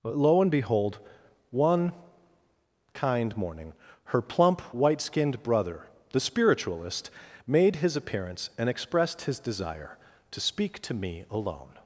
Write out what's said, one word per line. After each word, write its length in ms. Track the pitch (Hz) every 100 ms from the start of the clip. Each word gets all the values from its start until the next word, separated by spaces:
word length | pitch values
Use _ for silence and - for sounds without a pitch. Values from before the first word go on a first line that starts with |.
But 140 | 147 147
lo 240 | 147 175
and 100 | 190
behold, 480 | 147 120 107 104 - - - _ _ _
one 420 | 120 156 175 175 175 - _ _ _ _ _ _ _ _
kind 420 | - 139 123 113 104
morning, 360 | 90 80 80 - - -
her 160 | - 123
plump, 400 | - - 175 180 -
white 280 | 120 147 151
skinned 420 | - 156 147 123
brother, 440 | 117 113 90 82 - _ _
the 80 | 131
spiritualist, 880 | - 233 226 139 - 85 87 - - - - - -
made 300 | 151 190 170
his 180 | 175
appearance 540 | 147 - 104 90 92 - -
and 120 | 117
expressed 540 | 120 - 170 170 -
his 160 | - 131
desire 580 | 123 98 85 78 73 - - _ _
to 80 | -
speak 420 | - - 208 -
to 100 | -
me 320 | 110 95 85 -
alone. 480 | 104 101 71 65 -